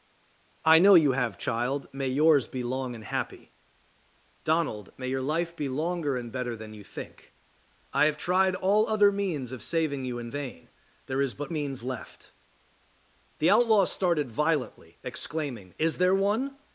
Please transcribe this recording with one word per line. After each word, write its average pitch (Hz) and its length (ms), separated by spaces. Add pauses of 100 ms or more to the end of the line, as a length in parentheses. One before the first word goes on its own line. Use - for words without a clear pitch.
(640)
"I 160 140
know 196 160
you 151 200
have, 120 260
child. 131 520
May 135 160
yours 147 380
be 127 160
long 123 320
and 110 100
happy." 117 460 (920)
"Donald, 135 520
may 131 120
your 131 140
life 165 340
be 147 120
longer 151 480
and 120 160
better 123 240
than 107 160
you 104 120
think. - 500 (580)
I 147 140
have 147 100
tried 185 380
all 208 340
other 202 240
means 170 400
of 120 120
saving 143 400
you 120 160
in 120 100
vain; 135 400 (380)
there 135 160
is 127 120
but 139 200
means 143 320
left!" - 480 (1080)
The 156 100
outlaw 214 340
started 160 480
violently, 120 720
exclaiming: 127 760
"Is 156 200
there 180 180
one?" 214 420 (180)